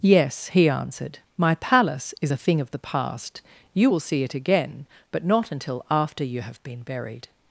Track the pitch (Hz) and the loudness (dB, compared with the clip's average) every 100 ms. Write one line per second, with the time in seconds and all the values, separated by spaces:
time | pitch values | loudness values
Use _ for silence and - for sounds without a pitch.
0 | 196 185 139 - - 185 160 131 - - | 8 6 4 -4 0 4 4 2 -6 -10
1 | - - _ - 165 160 - 254 196 143 | -12 -12 _ 0 2 2 4 4 4 -2
2 | - - 147 139 - 160 127 - - 143 | -10 -6 -4 0 2 0 -2 -8 -4 -4
3 | 127 123 - - _ - _ 185 135 143 | -4 -8 -12 -16 _ -20 _ 2 2 2
4 | - 147 131 139 131 190 139 123 143 - | 0 -2 -2 -4 0 0 0 -10 -16 -20
5 | _ - 165 226 220 139 - 123 - 151 | _ -4 2 0 0 -8 -6 -8 0 0
6 | 151 - 135 123 113 117 - 120 117 127 | 0 -4 -6 -4 -8 -12 -14 -14 -8 -8
7 | 117 117 - _ _ | -8 -12 -18 _ _